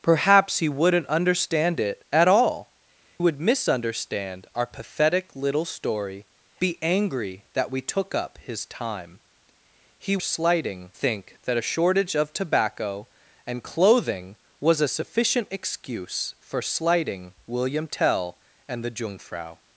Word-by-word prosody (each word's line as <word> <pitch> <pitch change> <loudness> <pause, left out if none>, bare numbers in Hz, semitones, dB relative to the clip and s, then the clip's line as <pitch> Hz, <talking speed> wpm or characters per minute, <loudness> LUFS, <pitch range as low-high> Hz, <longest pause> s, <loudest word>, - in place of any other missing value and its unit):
Perhaps 195 +4 +6
he 160 - +1
wouldn't 170 +3 +3
understand 170 0 +2
it 100 -2 -2
at 165 +3 +6
all; 210 +7 +4 0.4
would 170 -5 +1
misunderstand 115 - -1
our 120 0 0
pathetic 170 +8 0
little 140 +4 -1
story 100 - -5 0.3
be 180 -2 0
angry 135 - -1
that 130 -1 -1
we 130 0 -2
took 195 +7 -3
up - - -3
his - - -6
time. - - -8 0.8
He 195 -1 -1
slighting 160 - 0
think 110 -8 -3
that 125 -1 0
a 115 - -2
shortage 180 +1 +2
of 150 0 0
tobacco 105 - -1 0.4
and 125 0 -6
clothing 165 - +3 0.2
was 160 +1 +3
a 150 - +3
sufficient 230 - +1
excuse 125 - -4
for - - -5
slighting 160 - 0
William 130 +6 -2
Tell 90 - 0 0.3
and 120 -1 -6
the 120 - -2
Jungfrau. 100 -7 -9
150 Hz, 125 wpm, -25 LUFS, 110-175 Hz, 0.8 s, Perhaps